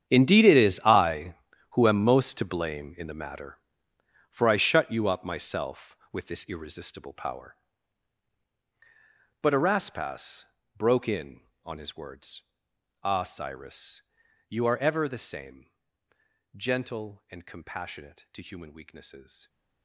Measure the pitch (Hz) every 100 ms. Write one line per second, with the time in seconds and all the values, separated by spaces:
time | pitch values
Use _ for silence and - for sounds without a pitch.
0 | _ 127 131 208 220 143 104 90 107 110
1 | 85 78 87 - _ _ _ - 113 104
2 | 107 131 127 - 95 85 82 73 71 82
3 | 80 78 73 71 69 - _ _ _ _
4 | _ _ _ - 117 107 - 160 - 113
5 | 104 92 92 80 - 92 69 67 - _
6 | _ 92 - 87 - 87 78 87 85 -
7 | 71 - 67 64 64 _ _ _ _ _
8 | _ _ _ _ _ _ _ _ - _
9 | _ _ _ _ 151 139 170 202 - -
10 | 71 65 - - - _ _ _ 110 123
11 | 117 98 71 62 _ _ 80 78 73 -
12 | 71 69 - - _ _ _ _ _ _
13 | 98 95 90 - 69 65 67 - - -
14 | _ _ _ _ _ 110 117 120 143 156
15 | 147 123 - 78 69 65 _ _ _ _
16 | _ _ _ _ _ 104 113 127 123 113
17 | 107 98 _ 87 - 90 - 92 87 -
18 | 71 _ _ - - 92 80 76 73 80
19 | - 69 65 - - _ _ _